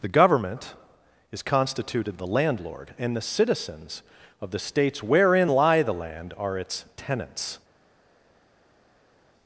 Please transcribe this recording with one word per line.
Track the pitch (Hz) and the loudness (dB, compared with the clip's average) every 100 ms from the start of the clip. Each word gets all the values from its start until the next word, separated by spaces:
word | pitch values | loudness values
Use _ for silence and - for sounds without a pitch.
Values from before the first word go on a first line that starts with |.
The | 101 | 2
Government | 143 180 143 95 120 - - - _ _ _ _ | 6 6 6 0 -8 -12 -18 -20 _ _ _ _
is | 104 | -12
constituted | - 135 131 - - 120 104 87 | 0 0 2 -4 -4 -4 -4 -6
the | 92 | -2
landlord, | 117 156 117 85 67 73 - | 0 2 -2 -6 -12 -14 -6
and | 120 | -4
the | 117 | -4
Citizens | - - 226 202 - 78 78 - _ - - _ | -4 0 2 0 -4 -12 -14 -16 _ -20 -20 _
of | 98 | -6
the | 95 | -6
States | - 147 143 - | -2 0 0 0
wherein | 107 151 196 185 175 | 2 4 6 4 4
lie | 131 156 160 | 4 6 4
the | 123 | 2
land | 87 82 80 87 - | -2 -6 -10 -12 -6
are | 101 95 | -4 -4
its | 90 - - - | -6 -10 -12 -14
tenants. | - 127 87 - - - _ _ _ _ _ _ _ _ _ _ _ _ _ _ _ _ _ _ | -6 -4 -4 -8 -10 -10 _ _ _ _ _ _ _ _ _ _ _ _ _ _ _ _ _ _